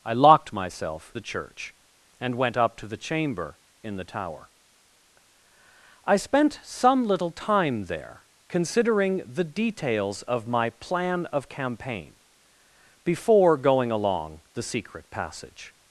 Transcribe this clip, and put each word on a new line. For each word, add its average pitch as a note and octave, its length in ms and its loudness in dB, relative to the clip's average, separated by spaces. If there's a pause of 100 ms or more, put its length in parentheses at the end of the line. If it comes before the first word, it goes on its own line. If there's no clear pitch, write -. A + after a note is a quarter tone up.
I A#2 100 -4
locked D3 380 6
myself F2+ 600 -8
the A2+ 100 -12
church, - 540 -10 (460)
and B2 140 -4
went A#2+ 220 0
up A#2 200 2
to - 100 -14
the G#2 100 -8
chamber B2+ 600 -6 (240)
in G#2 140 -8
the F#2 80 -8
tower. F2 440 -10 (1600)
I G3 100 4
spent C#4+ 480 2
some B3+ 400 2
little F#3 280 0
time D#3 540 0
there, C2+ 380 -8 (240)
considering F#3+ 800 0
the C3 160 -4
details C#3+ 800 -2
of A#2 240 -4
my A#2 220 0
plan F3+ 580 -4
of C#3+ 220 -4
campaign, A#2+ 680 -8 (880)
before F3 540 4
going C3 340 2
along F2 500 -2 (120)
the A#2+ 100 -8
secret - 480 -8
passage. - 640 -12 (160)